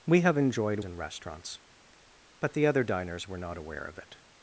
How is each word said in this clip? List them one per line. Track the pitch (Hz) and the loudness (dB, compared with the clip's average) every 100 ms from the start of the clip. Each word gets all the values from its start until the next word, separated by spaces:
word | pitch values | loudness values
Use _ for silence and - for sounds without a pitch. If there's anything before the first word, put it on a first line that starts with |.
| - | 6
We | 175 | 6
have | 175 147 | 6 4
enjoyed | 139 117 107 104 | 2 2 0 0
in | 98 87 | -4 -8
restaurants, | 78 - 87 78 - - _ - - - - - - - | -10 -10 -12 -12 -14 -16 _ -20 -20 -20 -20 -20 -20 -6
but | 147 | -4
the | 156 147 | 2 4
other | 135 | 4
diners | 113 92 90 87 - | 0 -2 -4 -8 -10
were | 92 | -8
not | 87 85 | -8 -8
aware | 78 73 | -10 -10
of | 71 - | -10 -14
it. | - - - - | -20 -20 -20 -20